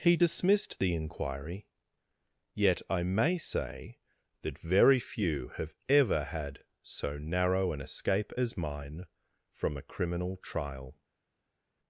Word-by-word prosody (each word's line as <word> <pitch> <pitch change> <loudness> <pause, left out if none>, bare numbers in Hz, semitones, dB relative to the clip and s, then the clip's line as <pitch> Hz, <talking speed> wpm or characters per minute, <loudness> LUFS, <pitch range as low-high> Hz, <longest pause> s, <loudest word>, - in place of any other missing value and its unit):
He 175 0 +6
dismissed 180 +4 +4
the 90 -3 +2
inquiry; 80 +3 -5 0.9
yet 100 -4 +3
I 90 -2 +1
may 110 - +2
say 165 - -4 0.5
that - - -4
very 100 +10 +6
few 80 - -2
have 80 0 -5
ever 140 -5 +5
had 75 -4 -6 0.2
so 70 0 -4
narrow, 90 +3 +1
an 70 - -5
escape 100 +8 -1
as 125 -4 -1
mine 75 +2 -5 0.4
from 75 - -3
a - - -12
criminal 90 +1 -2
trial." 70 -7 -6
90 Hz, 120 wpm, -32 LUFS, 75-105 Hz, 0.9 s, He